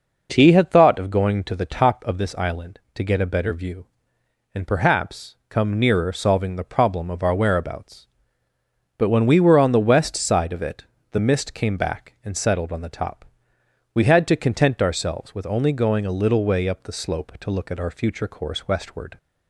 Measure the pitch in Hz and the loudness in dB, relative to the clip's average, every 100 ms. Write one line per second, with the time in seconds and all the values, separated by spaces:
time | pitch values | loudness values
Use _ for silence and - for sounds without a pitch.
0 | _ _ _ - 151 175 170 175 156 - | _ _ _ 6 8 8 6 6 6 4
1 | 95 101 101 101 92 92 90 - 127 - | -2 0 0 -2 -4 -6 -6 2 0 2
2 | - 92 98 - 90 85 85 - _ - | -6 -4 -6 -4 -6 -6 -12 -20 _ -10
3 | 95 95 92 90 90 85 92 90 - _ | -2 -2 0 -2 -4 -6 -10 -10 -18 _
4 | _ _ _ _ _ 95 92 98 - 107 | _ _ _ _ _ -10 -4 0 2 0
5 | 87 - - _ _ - 107 107 123 95 | -4 -14 -20 _ _ -4 -2 0 2 2
6 | 85 92 107 95 92 90 - - 117 90 | -2 -2 0 0 -2 -8 -6 0 0 0
7 | 85 87 90 90 107 90 - - - - | -8 -4 -2 0 0 0 -4 -14 -16 -20
8 | _ _ _ _ _ _ _ _ _ _ | _ _ _ _ _ _ _ _ _ _
9 | 104 113 113 170 175 156 135 120 107 135 | 2 2 4 4 6 6 6 2 4 2
10 | 156 - - 92 87 87 80 - _ _ | 2 -8 0 0 0 -6 -8 -10 _ _
11 | _ 107 110 139 - - 113 95 82 82 | _ -2 0 0 -4 -4 -4 -2 -4 -4
12 | - _ 104 95 113 90 85 85 85 - | -14 _ -10 -4 -2 -2 -4 -8 -10 -8
13 | 90 - - _ _ _ _ _ _ 117 | -8 -8 -20 _ _ _ _ _ _ 0
14 | 110 170 160 165 135 110 143 127 92 - | 4 4 4 0 0 2 0 2 -2 -2
15 | 90 80 - 101 87 107 143 135 113 107 | -6 -8 -12 -12 -6 -2 -2 0 0 0
16 | 101 92 107 117 104 92 92 92 - - | -2 -2 0 0 2 0 0 -4 -10 -12
17 | - 92 - - - 95 - 87 87 - | -6 -6 -8 -12 -6 -6 -6 -6 -8 -4
18 | 113 - 101 - 78 80 - 95 - - | -6 -4 -10 -8 -10 -8 -4 -4 -4 -14
19 | - - _ _ | -14 -18 _ _